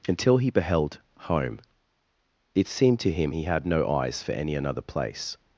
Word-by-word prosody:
Until 125 +8 +5
he 130 0 +2
beheld 80 -10 +1 0.2
Home - - -2 0.9
it 95 0 +3
seemed 125 -3 +4
to - - +2
him 80 -2 -1
he 80 0 -4
had 80 0 -1
no 80 -4 +1
eyes 65 -4 -1
for - - -4
any 75 0 -3
another 70 -1 -3
place. - - -5
80 Hz, 170 wpm, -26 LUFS, 75-95 Hz, 0.9 s, Until